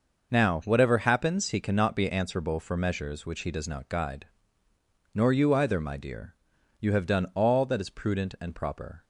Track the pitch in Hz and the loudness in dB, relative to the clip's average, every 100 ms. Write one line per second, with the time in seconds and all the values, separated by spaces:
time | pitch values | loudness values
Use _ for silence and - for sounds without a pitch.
0 | _ _ _ 120 107 80 104 117 127 117 | _ _ _ 4 4 2 2 4 6 4
1 | 120 120 165 190 - 101 - 101 107 - | 4 2 0 -2 -4 -4 0 2 2 0
2 | 95 92 90 92 80 80 - 87 90 87 | -2 0 -2 -4 -4 -4 -4 -2 -2 -2
3 | 73 73 - 82 90 78 80 69 65 85 | -6 -8 -8 -6 -6 -6 -6 -10 -6 -6
4 | 76 69 - _ _ _ _ _ _ _ | -6 -8 -16 _ _ _ _ _ _ _
5 | _ 101 123 131 147 139 139 92 76 69 | _ 0 2 4 4 4 2 0 -2 -8
6 | 69 55 - _ _ _ _ _ 104 101 | -10 -12 -14 _ _ _ _ _ 0 0
7 | 90 98 90 95 113 127 135 120 92 - | 2 0 0 2 2 2 0 -4 -6 -4
8 | 110 98 95 - 87 80 76 - 62 78 | -2 -2 -4 -6 -12 -6 -8 -6 -14 -14